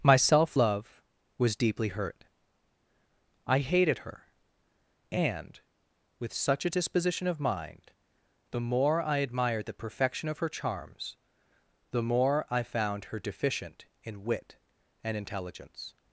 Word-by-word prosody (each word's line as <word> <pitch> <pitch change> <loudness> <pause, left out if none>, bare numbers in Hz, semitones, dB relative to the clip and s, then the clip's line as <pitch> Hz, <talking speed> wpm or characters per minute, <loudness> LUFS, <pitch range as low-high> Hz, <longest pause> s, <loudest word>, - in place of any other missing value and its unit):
My 140 -2 +11
self 150 +3 +6
love 110 -5 +2 0.4
was 120 -4 +3
deeply 110 -1 +1
hurt, 100 +1 -6 1.2
I 130 +1 +4
hated 170 +4 +4
her, - - -14 0.8
and, - - -1 0.6
with 120 - -5
such 140 +4 +1
a 175 - +2
disposition 180 +1 +1
of 170 -4 -1
mind, 130 -3 -3 0.6
the 120 - -2
more 135 +7 +2
I 155 -3 0
admired 125 -5 0
the - - -10
perfection 130 +6 -1
of 155 - -4
her 165 - 0
charms, - - -6 0.7
the 120 -1 0
more 130 +5 +2
I 125 0 +1
found 105 -4 -2
her 110 - -7
deficient - - -3 0.2
in 105 -3 -10
wit 115 +2 -3 0.5
and 110 -1 -2
intelligence. 100 -3 -8
125 Hz, 130 wpm, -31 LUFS, 110-150 Hz, 1.2 s, My